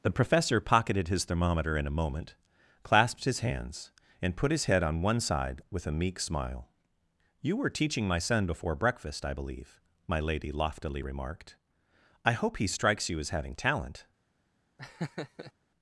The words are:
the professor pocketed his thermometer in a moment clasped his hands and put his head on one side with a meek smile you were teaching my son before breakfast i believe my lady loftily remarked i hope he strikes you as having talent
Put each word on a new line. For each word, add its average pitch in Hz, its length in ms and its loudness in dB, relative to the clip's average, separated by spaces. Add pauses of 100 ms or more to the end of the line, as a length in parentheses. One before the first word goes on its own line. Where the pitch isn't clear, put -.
the 104 80 2
professor 131 480 4
pocketed 98 500 4
his 90 160 2
thermometer 85 520 2
in 73 80 2
a 71 60 -2
moment 78 440 -2 (460)
clasped - 440 4
his 127 160 0
hands 67 500 -4 (300)
and 90 160 0
put 139 160 0
his 156 120 -2
head 95 160 6
on 82 200 2
one 110 180 2
side 67 420 -2 (100)
with 95 160 -6
a 76 120 0
meek 90 220 -2
smile 64 480 -6 (720)
you 175 160 0
were 254 120 0
teaching 147 380 0
my 87 120 2
son 104 280 0
before 82 300 -4
breakfast 78 480 -2
i 71 80 -4
believe 67 500 -10 (260)
my 78 140 0
lady 76 300 -2
loftily 76 500 -4
remarked 67 560 -8 (720)
i 120 80 4
hope - 240 -2
he 101 100 -2
strikes - 420 0
you 80 120 -2
as 73 100 -6
having 69 240 -4
talent 110 520 -2 (1800)